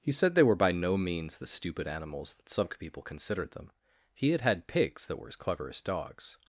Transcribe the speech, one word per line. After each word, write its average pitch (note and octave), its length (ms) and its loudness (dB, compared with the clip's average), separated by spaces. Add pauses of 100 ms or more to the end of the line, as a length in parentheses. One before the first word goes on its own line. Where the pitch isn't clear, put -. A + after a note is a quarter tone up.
He D3 100 -2
said F3 220 4
they F3 100 8
were A2+ 120 8
by F#2 160 6
no F2+ 260 2
means E2+ 400 -2
the - 80 -12
stupid - 420 -4
animals D2+ 460 -6
that - 160 -20
some G2 200 0
people - 340 -12
considered F2 500 -6
them. - 180 -14 (440)
He C#3 160 2
had E3 100 0
had A2+ 260 2
pigs - 400 0
that D2+ 120 -6
were - 100 -14
as - 80 -12
clever E2+ 320 -4
as - 140 -8
dogs. D#2 560 -6 (200)